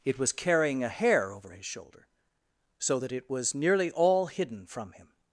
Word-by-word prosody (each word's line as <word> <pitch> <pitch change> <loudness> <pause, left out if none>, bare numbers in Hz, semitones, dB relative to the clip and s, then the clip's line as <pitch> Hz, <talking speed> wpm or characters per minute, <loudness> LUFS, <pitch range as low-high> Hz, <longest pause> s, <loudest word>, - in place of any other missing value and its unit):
It 135 0 -2
was 130 -2 +2
carrying 155 -7 +1
a 120 - -2
hare 215 - +2
over 100 -1 -17
his 95 +2 -17
shoulder - - -12 0.7
so 135 - 0
that 130 0 -7
it 130 +1 -8
was 130 -1 -1
nearly 175 +4 +2
all 185 +3 +3
hidden 140 - -7
from - - -12
him. - - -26
135 Hz, 190 wpm, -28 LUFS, 120-175 Hz, 0.7 s, all